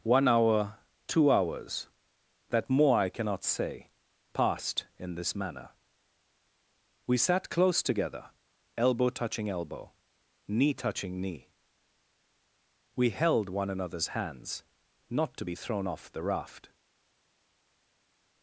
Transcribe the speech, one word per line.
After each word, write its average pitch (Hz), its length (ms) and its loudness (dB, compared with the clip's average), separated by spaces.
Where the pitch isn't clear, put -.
One 131 240 4
hour, 110 520 4
two 151 240 4
hours 82 580 0
that 113 220 0
more 135 260 6
I 98 120 2
cannot 104 340 -4
say, - 480 -4
passed - 540 -2
in 90 160 -6
this 87 220 -4
manner. 90 340 -6
We 127 120 2
sat 180 340 0
close 180 320 2
together, 80 480 -2
elbow 123 340 2
touching 113 380 -4
elbow, 76 440 -6
knee 131 260 2
touching 92 480 -4
knee! 90 300 -8
We 123 160 2
held 123 360 2
one 98 220 -2
another's 90 380 -4
hands 73 560 -8
not 147 300 -2
to - 80 -6
be 90 140 -4
thrown 98 280 -4
off - 280 -6
the 80 100 -6
raft. 90 460 -4